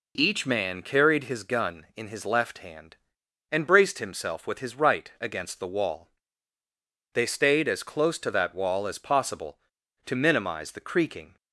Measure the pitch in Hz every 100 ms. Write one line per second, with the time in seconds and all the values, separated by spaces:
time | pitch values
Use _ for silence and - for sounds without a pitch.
0 | _ - 165 208 139 117 95 92 - 139
1 | 151 151 131 120 98 120 95 82 82 -
2 | 110 107 98 117 117 - 92 78 80 -
3 | _ _ _ _ _ 156 156 196 190 -
4 | 104 87 92 82 - 104 127 123 151 95
5 | - - 117 101 87 - 92 101 95 78
6 | 85 _ _ _ _ _ _ _ _ _
7 | _ - 120 - 143 151 151 95 - -
8 | 160 160 123 101 87 90 95 95 101 -
9 | - 139 120 80 76 - _ _ _ _
10 | - 127 151 139 95 78 76 - - 180
11 | 160 87 78 _ _